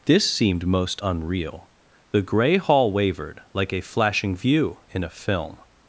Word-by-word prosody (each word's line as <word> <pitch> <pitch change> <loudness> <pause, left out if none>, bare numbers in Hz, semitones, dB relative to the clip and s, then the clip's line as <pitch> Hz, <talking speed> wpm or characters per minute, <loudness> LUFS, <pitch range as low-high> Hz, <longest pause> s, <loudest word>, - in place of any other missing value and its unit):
This 205 - +5
seemed 90 -7 +1
most 90 +1 -1
unreal. 85 -2 -5 0.4
The 105 - +3
gray 115 - +3
hall 140 - +4
wavered 100 -3 -2
like 95 0 -2
a 90 - -3
flashing 105 -3 0
view 135 - +1
in - - -5
a - - -7
film. - - -5
100 Hz, 155 wpm, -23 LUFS, 90-115 Hz, 0.4 s, This